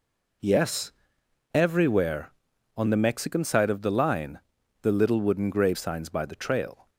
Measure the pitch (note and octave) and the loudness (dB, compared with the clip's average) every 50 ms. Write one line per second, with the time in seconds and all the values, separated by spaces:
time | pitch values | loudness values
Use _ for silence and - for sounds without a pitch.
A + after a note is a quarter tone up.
0 | _ _ _ _ _ _ _ _ - G2+ G2 - E3 - - - - - _ _ | _ _ _ _ _ _ _ _ 0 2 2 2 2 0 -4 -8 -8 -10 _ _
1 | _ _ _ _ _ _ _ _ _ _ - D3 E3 E3+ E3 F3 F3 C#3+ G#2+ G2 | _ _ _ _ _ _ _ _ _ _ 0 2 2 2 2 2 2 4 4 2
2 | F2 E2 D#2 D2+ D2 - _ _ _ _ _ _ _ _ _ - A2 G#2+ G#2+ G#2+ | 2 0 -2 -6 -8 -12 _ _ _ _ _ _ _ _ _ -2 0 2 2 2
3 | A2 A#2 A#2+ - - - - E3+ D#3+ - - A2+ G#2 G#2 G#2 G2 G#2 G#2 G2 A#2 | 2 0 0 -2 -8 -4 -4 -4 -4 0 2 2 2 2 -2 -2 -2 -2 0 0
4 | C#3+ D#3+ A#2+ E2 D2+ C#2 D2+ - _ _ _ _ _ _ _ _ - A2 G#2 G2+ | 0 0 0 -2 -4 -8 -12 -16 _ _ _ _ _ _ _ _ 0 0 4 4
5 | A2 G#2+ A#2 A2+ G#2 G2+ G2 F#2+ G2+ G2+ F#2 G#2 G2+ F#2 F2+ - - - E2 E2 | 4 2 2 0 2 0 0 0 -2 -2 0 2 2 2 0 -2 -4 -6 -6 -6
6 | D#2+ D#2+ - D#2+ D#2 C#2+ C#2 _ - - C3 A#2 C#2+ - - _ _ _ _ | -8 -6 -6 -6 -6 -6 -8 _ -6 -4 -4 -4 -4 -6 -12 _ _ _ _